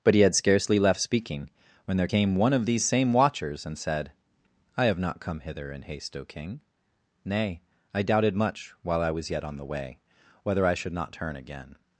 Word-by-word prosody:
But - - +7
he 105 - +8
had 95 -4 +7
scarcely 100 +1 +5
left 95 -2 +4
speaking 85 - -2 0.4
when 95 - -1
there 90 -1 +2
came 100 0 +2
one 110 +8 +4
of 125 -5 +2
these 115 -2 +2
same 125 0 +3
watchers 120 - +2
and 75 -1 -8
said: 75 -2 -4 0.6
"I 125 - +3
have 105 -6 +2
not 90 -2 -4
come 85 -3 -7
hither 75 -3 -10
in 70 -1 -12
haste, - - -10
O 70 - -9
King, 90 - -12 0.6
nay, 100 -3 -2 0.3
I 100 - +1
doubted 110 -1 +3
much, 105 -1 -2
while 85 -1 -1
I 80 - +1
was 80 -1 -5
yet 75 -1 -4
on 75 -1 -8
the 70 - -11
way, 70 -3 -8 0.5
whether 95 -2 +2
I 90 - +4
should 90 0 -6
not 85 -1 -6
turn 80 -3 -7
again. 65 0 -14
90 Hz, 210 wpm, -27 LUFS, 75-105 Hz, 0.6 s, he